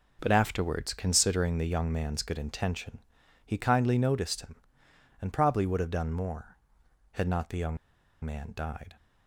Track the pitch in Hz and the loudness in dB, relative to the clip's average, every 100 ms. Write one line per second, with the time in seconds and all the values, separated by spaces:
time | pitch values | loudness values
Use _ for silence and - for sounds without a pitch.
0 | _ - - 107 107 - 85 - - - | _ -6 4 6 4 0 -2 -2 -4 -2
1 | 90 90 98 92 87 82 82 85 82 80 | 2 4 4 2 2 2 0 0 0 0
2 | 76 73 - 78 73 - 95 87 - - | -2 -4 -4 -6 -6 -2 -2 -2 -8 -16
3 | _ _ _ _ - 107 - 123 120 123 | _ _ _ _ -6 -2 4 4 4 4
4 | 131 131 - - - - _ _ _ - | 2 0 -2 -6 -8 -20 _ _ _ -20
5 | _ - 95 - 151 117 95 92 85 85 | _ -8 -6 2 2 2 0 0 0 -2
6 | 80 82 92 80 - - _ _ _ _ | -2 -2 -4 -6 -12 -20 _ _ _ _
7 | _ - 90 87 82 90 82 80 _ _ | _ -4 0 0 -2 -4 -4 -4 _ _
8 | _ _ 78 73 76 - 78 73 - - | _ _ -8 -6 -10 -8 -6 -8 -14 -20
9 | _ _ | _ _